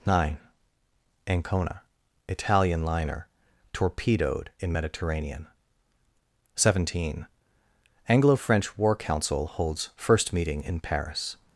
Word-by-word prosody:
Nine, 85 -6 +2 0.9
Ancona, 90 -1 -1 0.5
Italian 90 -5 +2
liner, 80 0 -3 0.4
torpedoed 95 +5 0
in 90 -3 -3
Mediterranean. 80 -1 -4 1.1
Seventeen. 85 -6 +2 0.8
Anglo 135 +4 +7
French 105 -3 +1
war 110 0 +4
council 75 -6 -2
holds 80 -3 -4
first - - +3
meeting 75 -4 -2
in 85 -1 -5
Paris. - - -4
85 Hz, 90 wpm, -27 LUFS, 80-95 Hz, 1.1 s, Anglo